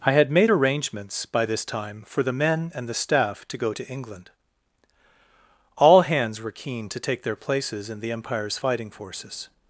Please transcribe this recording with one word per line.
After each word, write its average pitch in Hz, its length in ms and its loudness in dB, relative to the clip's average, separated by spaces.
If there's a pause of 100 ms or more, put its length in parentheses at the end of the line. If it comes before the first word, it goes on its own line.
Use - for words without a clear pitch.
I 135 100 4
had 143 180 4
made 196 200 4
arrangements 135 760 -2
by 117 200 0
this 110 200 -4
time 107 420 -8
for - 160 -2
the 123 80 0
men 160 420 -2
and 123 140 -8
the 117 60 -8
staff 110 560 0
to - 80 -8
go 113 160 -2
to 120 160 -8
England. 113 420 -12 (1500)
All 170 260 10
hands 120 380 0
were 110 120 -6
keen 117 380 -10
to 120 100 -8
take 127 240 -4
their 110 120 -2
places 113 540 -4
in 107 100 -10
the 113 120 -6
Empire's 110 480 -6
fighting 117 320 -4
forces. - 580 -14 (220)